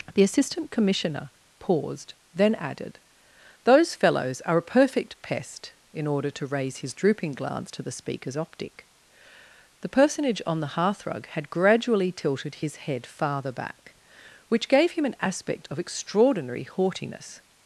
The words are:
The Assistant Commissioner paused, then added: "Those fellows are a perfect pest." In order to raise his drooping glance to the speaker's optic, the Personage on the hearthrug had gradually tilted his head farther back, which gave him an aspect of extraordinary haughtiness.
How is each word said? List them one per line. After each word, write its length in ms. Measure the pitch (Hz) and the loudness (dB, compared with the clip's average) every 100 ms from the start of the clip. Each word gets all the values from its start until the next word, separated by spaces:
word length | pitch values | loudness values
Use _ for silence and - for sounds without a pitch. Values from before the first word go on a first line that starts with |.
| - | 0
The 80 | - | 4
Assistant 480 | 196 - 277 - 294 | 4 4 0 -4 -4
Commissioner 580 | - 196 196 175 143 139 _ _ _ | 0 2 2 -2 -6 -10 _ _ _
paused, 560 | - 165 139 143 - - _ | 0 0 0 -10 -14 -20 _
then 220 | 165 208 | 2 2
added: 440 | 220 143 131 - - _ _ _ - - _ | 2 -6 -8 -12 -14 _ _ _ -20 -20 _
"Those 280 | - 269 339 | 6 6 6
fellows 480 | - 180 143 127 131 | 2 2 2 -2 -6
are 160 | - 170 | 0 0
a 100 | - | 4
perfect 540 | 254 269 - - - | 4 4 2 -4 -12
pest." 520 | - 127 135 - - _ _ | -8 -8 -8 -16 -18 _ _
In 140 | 160 151 | -6 -2
order 240 | 143 143 | -2 -2
to 160 | - 139 | -6 -6
raise 300 | 139 135 - | -4 -4 -6
his 180 | 135 | -10
drooping 380 | - 196 214 160 | 2 2 2 -2
glance 380 | 131 135 131 117 | -6 -6 -6 -8
to 100 | - | -10
the 100 | 131 | -10
speaker's 460 | - - - 139 135 | -8 -8 -6 -6 -6
optic, 500 | 165 - - - _ _ _ _ - - - - _ _ | -8 -8 -12 -12 _ _ _ _ -20 -20 -20 -20 _ _
the 80 | - | -2
Personage 520 | 254 294 - 285 190 - | 4 4 4 -2 -2 -4
on 160 | 160 | -4
the 140 | 143 - | -4 0
hearthrug 500 | 180 202 - 110 - | 0 0 -6 -8 -6
had 240 | - 147 | -8 -6
gradually 640 | 170 190 233 240 214 185 | 4 6 6 4 0 0
tilted 500 | - 151 135 151 - | 0 -2 -2 -6 -6
his 140 | 151 | -8
head 320 | - - 127 - | -6 -6 -6 -8
farther 440 | - 151 143 131 | -4 -2 -2 -6
back, 440 | 127 - - - _ _ - - - _ | -8 -12 -14 -20 _ _ -20 -20 -20 _
which 200 | 226 - | -2 4
gave 220 | 269 339 | 4 6
him 140 | - | 2
an 100 | 277 - | -2 -2
aspect 480 | 190 - - - - | -4 -4 -6 -8 -6
of 80 | 143 | -8
extraordinary 840 | - - - 202 254 214 127 123 | -8 -10 -2 4 6 4 -4 -8
haughtiness. 760 | 131 - 190 - - - - - _ _ | -6 0 0 0 -10 -10 -16 -20 _ _